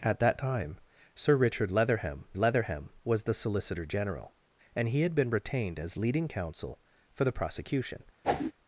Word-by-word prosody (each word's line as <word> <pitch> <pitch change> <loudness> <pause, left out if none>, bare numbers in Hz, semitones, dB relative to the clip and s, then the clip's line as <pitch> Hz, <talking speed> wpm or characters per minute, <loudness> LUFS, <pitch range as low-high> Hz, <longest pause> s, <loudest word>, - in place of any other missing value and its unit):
At 110 -1 +2
that 120 - +5
time 125 - -3 0.4
Sir 150 - +5
Richard 120 -5 +3
Leatherham 95 - +2
Leatherham - - +2
was 115 -2 +1
the 115 - +1
Solicitor 95 -5 -1
general, 100 +4 -4 0.4
and 120 -1 +1
he 140 +5 +2
had 170 0 +2
been 140 -4 +4
retained 105 - -1
as 85 +2 -6
leading 125 +10 +1
counsel 90 - -6 0.3
for - - +1
the - - +2
prosecution. - - -3
110 Hz, 150 wpm, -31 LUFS, 95-125 Hz, 0.4 s, that